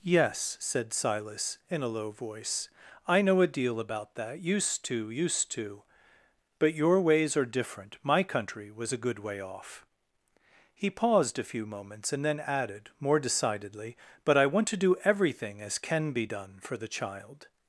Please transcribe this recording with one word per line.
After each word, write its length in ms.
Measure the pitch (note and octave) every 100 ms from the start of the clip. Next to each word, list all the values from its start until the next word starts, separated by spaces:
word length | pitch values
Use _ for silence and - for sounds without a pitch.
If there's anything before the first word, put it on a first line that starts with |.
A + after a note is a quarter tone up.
"Yes," 540 | F3+ E3+ A#2+ - - -
said 340 | - C3 A2+
Silas, 640 | - B2+ G#2+ G#2+ - - - _
in 140 | E3
a 100 | B2+
low 160 | A2 G#2+
voice; 600 | G#2+ A#2 G#2+ G#2+ - - _ - - -
"I 140 | F3+
know 220 | G3 F#3
a 40 | F3
deal 320 | C#3 B2 A2+
about 360 | A2 G#2+ G#2+
that, 260 | - A2 D3
used 420 | F3 G3+ - -
to, 260 | - A#2+ G#2+
used 400 | A#2+ F3 - -
to. 320 | - G#2 G2+ _ _ _ _ _ _ _ _
But 160 | D#3
your 260 | D#3 D#3 F#3
ways 380 | E3+ D#3 D#3 D3
are 80 |
different: 540 | B2 B2 A#2 - G2 -
my 220 | C#3 D#3+
country 480 | F#3+ C3+ G#2 A2 G#2
was 200 | G#2+ A#2
a 120 | B2
good 160 | A#2+ G#2
way 200 | G#2 G2+
off." 460 | F#2+ F#2+ - - _ _ _ _ _ _ _ _ _
He 160 | _ G3+
paused 480 | - A#3 G#3+ B2 -
a 140 | G#2+
few 160 | A#2+ G#2+
moments, 440 | G2+ G2+ G#2+ -
and 140 | C#3+
then 140 | D3 D3
added, 500 | C#3+ C#3 A#2 G2+ - _
more 200 | C#3 D3+
decidedly, 760 | B2+ - B2 G#2 G2+ G#2 A2+ - - -
"But 120 | - C#3
I 100 | C#3
want 200 | F#3 G#3
to 140 | G3
do 120 | F#3+ F#3
everything 580 | F#3+ G3+ F3 - G#2+ G#2
as 160 | G#2 -
can 360 | - D#3+ D#3
be 120 | B2
done 360 | G#2+ G#2 G2 F#2+
for 160 | - A#2+
the 100 | A2
child. 600 | - G#2+ G2 F#2+ D3 - _